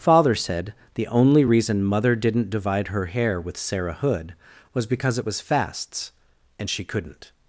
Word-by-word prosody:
Father 165 Hz, -6 st, +7 dB
said 90 Hz, 0 st, -3 dB, 0.2 s
the 115 Hz, -, -2 dB
only 135 Hz, +5 st, +6 dB
reason 115 Hz, -4 st, +3 dB
mother 105 Hz, +5 st, +3 dB
didn't 115 Hz, -1 st, 0 dB
divide 100 Hz, -2 st, -2 dB
her 95 Hz, -1 st, -3 dB
hair 110 Hz, -2 st, -1 dB
with 90 Hz, +1 st, -10 dB
Sarah 90 Hz, -4 st, -4 dB
Hood 100 Hz, -, -2 dB, 0.4 s
was 120 Hz, -3 st, -2 dB
because 125 Hz, 0 st, -1 dB
it 125 Hz, -, -3 dB
was 110 Hz, -, -3 dB
fasts, -, -, -3 dB, 0.5 s
and -, -, -5 dB
she -, -, -2 dB
couldn't. -, -, -8 dB
110 Hz, 170 wpm, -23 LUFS, 100-125 Hz, 0.5 s, Father